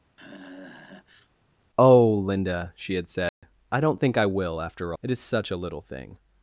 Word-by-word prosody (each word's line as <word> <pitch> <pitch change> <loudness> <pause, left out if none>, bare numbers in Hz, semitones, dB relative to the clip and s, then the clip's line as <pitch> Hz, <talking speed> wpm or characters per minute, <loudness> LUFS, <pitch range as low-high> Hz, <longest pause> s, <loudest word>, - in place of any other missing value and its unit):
'Oh, 125 -2 +9
Linda,' 95 -4 -2
she 95 - -7
had 90 -1 -5
said, 85 -1 -5 0.2
'I 125 - 0
don't 155 -1 0
think 130 -4 +1
I 110 - +4
will, 95 -5 -3
after; 85 +1 -8
it 125 - -8
is 125 -1 -1
such 110 -5 -2
a - - -3
little 90 -1 -9
thing.' 65 -1 -16
95 Hz, 160 wpm, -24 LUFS, 85-120 Hz, 0.2 s, Oh